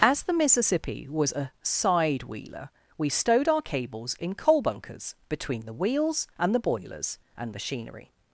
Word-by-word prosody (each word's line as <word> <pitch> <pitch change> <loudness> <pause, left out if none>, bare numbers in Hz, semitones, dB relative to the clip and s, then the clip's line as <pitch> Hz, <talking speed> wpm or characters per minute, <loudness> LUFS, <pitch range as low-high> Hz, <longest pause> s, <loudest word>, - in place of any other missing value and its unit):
As 275 +3 +6
the 360 - -1
Mississippi 240 - +4
was 150 -1 0
a 140 -2 -5
side 165 - +3
wheeler - - -12 0.3
we 155 - -1
stowed 235 - +3
our 310 -1 +3
cables 125 - -5
in 175 +3 -5
coal 310 +8 +4
bunkers, - - -5
between 135 -7 -5
the 110 - -11
wheels 290 - 0
and 180 +7 +1
the - - +3
boilers 110 - -4 0.2
and 115 -1 -7
machinery. 115 +4 -9
165 Hz, 160 wpm, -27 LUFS, -, 0.3 s, As